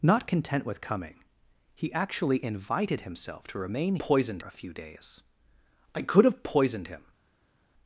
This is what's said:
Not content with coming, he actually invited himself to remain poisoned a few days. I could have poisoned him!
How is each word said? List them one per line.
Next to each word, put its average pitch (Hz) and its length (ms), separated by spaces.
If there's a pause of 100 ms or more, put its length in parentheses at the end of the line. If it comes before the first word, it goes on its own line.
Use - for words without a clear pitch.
Not 202 220
content 143 400
with 107 160
coming, - 420 (520)
he - 180
actually 160 520
invited 120 580
himself - 480
to 101 100
remain 139 380
poisoned 127 500
a - 100
few 90 160
days. 80 480 (760)
I 160 60
could 175 240
have 254 180
poisoned 113 460
him! 78 180 (800)